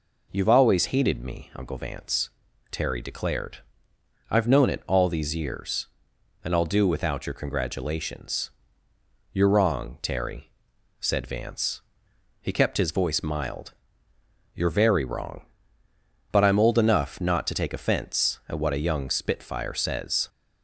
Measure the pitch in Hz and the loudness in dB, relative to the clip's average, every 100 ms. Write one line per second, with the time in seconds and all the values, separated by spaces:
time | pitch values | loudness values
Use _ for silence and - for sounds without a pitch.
0 | _ _ _ 98 98 123 127 92 - 131 | _ _ _ 0 6 6 6 4 2 2
1 | 120 65 62 53 - - 64 65 58 50 | 2 0 -6 -10 -12 -12 -8 -8 -8 -10
2 | - - - _ _ _ _ - 76 62 | -6 -6 -6 _ _ _ _ -4 -2 -2
3 | 58 - 87 67 50 - - _ _ _ | -6 -4 -2 -2 -6 -14 -20 _ _ _
4 | _ _ _ 113 110 139 113 62 - 95 | _ _ _ 0 4 6 6 2 2 4
5 | 92 82 73 80 73 50 - - - _ | 4 2 -2 -2 -4 -6 -8 -10 -10 _
6 | _ _ _ _ 90 87 82 101 98 80 | _ _ _ _ 0 0 2 2 2 2
7 | 80 71 - 69 71 69 64 - 67 80 | -2 -4 -6 -6 -4 -2 -4 -4 -4 -4
8 | - - - - - _ _ _ _ _ | -6 -10 -8 -8 -8 _ _ _ _ _
9 | _ _ _ 98 98 104 92 65 57 64 | _ _ _ 2 4 6 4 0 -6 -8
10 | - 65 57 53 - _ _ _ _ _ | -6 -4 -4 -8 -16 _ _ _ _ _
11 | - 71 60 62 53 50 - - _ _ | -4 -4 -4 -8 -8 -6 -8 -8 _ _
12 | _ _ _ _ - - 131 - 85 - | _ _ _ _ -6 0 0 2 0 0
13 | 87 - 78 76 64 50 - _ _ _ | 0 -2 -4 -4 -4 -8 -14 _ _ _
14 | _ _ _ _ _ - 87 85 113 90 | _ _ _ _ _ -2 0 4 4 2
15 | 64 55 50 50 - _ _ _ _ _ | 0 -4 -6 -10 -16 _ _ _ _ _
16 | _ _ _ 101 101 101 113 113 110 95 | _ _ _ 4 4 6 4 4 4 2
17 | 73 - 87 85 - - 82 - - 82 | 0 -2 0 0 -2 -4 -4 -2 -2 -2
18 | 57 - - - - 80 76 71 80 76 | -2 -2 -2 -4 -8 -2 0 0 0 -2
19 | 67 - - - - 62 53 - - 62 | -2 -4 -4 -6 -6 -6 -6 -4 -4 -4
20 | 50 - - _ _ _ | -4 -4 -4 _ _ _